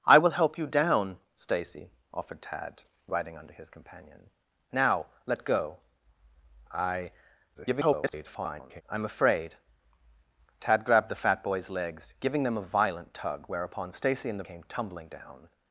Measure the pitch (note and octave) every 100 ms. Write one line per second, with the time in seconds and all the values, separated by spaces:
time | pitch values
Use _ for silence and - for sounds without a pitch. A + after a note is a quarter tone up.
0 | - D3 E3+ D#3+ D#3+ - D3 C#3+ E3+ C3
1 | F#2+ F2+ _ - - F2 E2+ D#2 F2+ _
2 | _ F2 - E2 - D2+ D2+ - _ _
3 | - F2+ E2+ D#2+ D#2+ - D#2+ D#2+ - F2
4 | D2+ G1+ - _ _ _ _ B2+ C3+ F#2
5 | - _ - B2 - G#2+ D2+ - _ _
6 | _ _ - _ _ - - F2 F2+ F#2
7 | F2+ _ _ _ _ - - B2 D#3+ C#3
8 | - D2+ D2+ - E2+ D2+ C2 E2+ - G#2+
9 | G#2+ - C3 F#2 E2 - _ _ _ _
10 | _ _ _ _ _ _ - A2 A2 A2+
11 | G#2 G2 G#2+ F#2+ G2+ F#2+ F2+ F#2 F2 D#2+
12 | - - C3 D3 C3 A2+ F#2 G2+ G#2 E2+
13 | E2 - F2 D2 - F2+ F2+ - F2+ -
14 | C3+ C3+ B2 G2+ F2+ F2 - - A2 F2
15 | D#2+ C#2+ D2 C2 D#2+ _ _